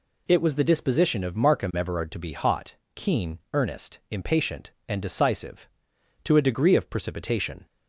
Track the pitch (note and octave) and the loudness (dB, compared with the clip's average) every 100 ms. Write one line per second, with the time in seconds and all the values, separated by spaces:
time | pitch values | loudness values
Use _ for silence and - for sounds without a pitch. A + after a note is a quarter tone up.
0 | _ _ - F3+ E3 C#3 C#3+ E3 - B2 | _ _ 2 2 4 2 2 2 2 2
1 | F3+ G#2+ F2+ F#2+ C#3 D3 F#2+ F2 F2+ F2 | 2 0 -4 2 2 2 0 -2 -2 -2
2 | E2 F2 E2 - B2+ F#2 - _ _ - | -4 -6 -8 -2 0 0 -4 _ _ -6
3 | - C#3+ E2 E2 _ D3 A2+ - - - | -2 0 -2 -8 _ -2 -2 -4 -8 -10
4 | _ G2+ - D#3+ - D2 - _ - G2+ | _ -8 -2 0 -2 -8 -14 _ -6 -4
5 | F#2 - C#3 G#2+ - - - _ _ _ | -2 0 2 0 -6 -12 -20 _ _ _
6 | _ _ - D3+ C3+ A#2 E3 D#3 - G#2+ | _ _ 4 4 4 2 4 4 2 -6
7 | - E2+ - A2+ - - - _ | -4 -6 -4 -4 -4 -10 -18 _